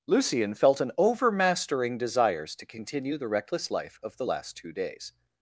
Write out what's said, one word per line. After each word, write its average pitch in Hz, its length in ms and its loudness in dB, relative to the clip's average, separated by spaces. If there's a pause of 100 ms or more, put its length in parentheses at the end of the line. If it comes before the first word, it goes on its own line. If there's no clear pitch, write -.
Lucien 139 480 2
felt 135 260 6
an 131 180 0
overmastering 185 1000 2
desires 110 580 2
to - 100 -16
continue 135 520 -6
the 131 100 -6
reckless - 420 -2
life 80 320 -4
of 107 140 -10
the 131 100 -4
last 80 320 -4
two 82 160 -14
days. 87 400 -8 (300)